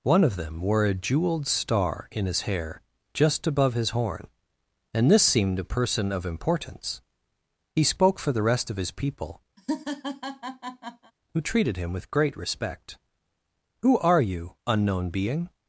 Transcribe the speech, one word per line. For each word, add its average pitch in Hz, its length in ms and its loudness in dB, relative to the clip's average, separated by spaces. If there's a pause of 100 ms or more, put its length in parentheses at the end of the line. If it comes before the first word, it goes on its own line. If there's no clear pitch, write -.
One 170 200 6
of 110 140 2
them 82 260 -6
wore 107 240 2
a 101 80 4
jeweled 151 520 0
star - 680 -2
in 104 140 -2
his 90 160 -2
hair, 85 400 -4 (320)
just - 340 2
above 139 260 2
his 113 160 -2
horn, 110 380 -4 (680)
and 117 180 6
this 214 120 8
seemed 95 360 2
a 92 60 -4
person 107 480 -2
of 90 120 -4
importance. - 760 -4 (760)
He 156 80 2
spoke 190 340 4
for - 140 -2
the 113 120 0
rest 117 280 0
of 98 60 -4
his 92 140 -4
people, 87 500 -8 (1900)
who 165 80 -2
treated 147 360 0
him 87 140 -4
with 90 200 -8
great 147 260 0
respect. - 600 -8 (840)
"Who 254 180 4
are 170 220 4
you, 90 360 -4 (100)
Unknown 98 420 2
Being?" 113 400 -2 (200)